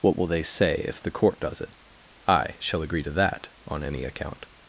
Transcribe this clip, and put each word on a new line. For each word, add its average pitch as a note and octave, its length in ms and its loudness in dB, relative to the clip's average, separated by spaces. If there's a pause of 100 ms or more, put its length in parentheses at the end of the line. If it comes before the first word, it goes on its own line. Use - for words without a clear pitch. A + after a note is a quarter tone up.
What F#2+ 160 4
will F2+ 100 0
they E2 160 0
say - 440 2
if - 140 -8
the - 100 -4
Court - 320 2
does D2+ 200 -4
it? - 100 -8 (580)
I, F2 320 2
shall - 240 -2
agree D#2 200 -2
to D2 100 -6
that - 360 0 (180)
on D2+ 160 -6
any C#2+ 200 -4
account." - 420 -8 (240)